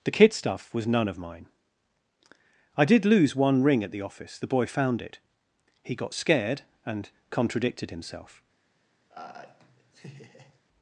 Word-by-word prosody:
The - - -2
kid 215 +2 +8
stuff - - -6
was 115 -1 -4
none 115 -2 +1
of 95 -1 -8
mine. 85 -1 -14 1.3
I 150 - +5
did 225 +2 +5
lose 195 - +5
one 135 -1 +3
ring 135 -5 +3
at 100 - -9
the 105 - -8
office. 100 -1 -13
The - - -7
boy 130 -3 +1
found 130 -2 -2
it. 95 - -14 0.6
He - - -7
got - - -8
scared - - 0 0.2
and 105 -2 -8 0.2
contradicted 120 -1 -3
himself. 85 -2 -14
120 Hz, 140 wpm, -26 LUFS, 105-140 Hz, 1.3 s, kid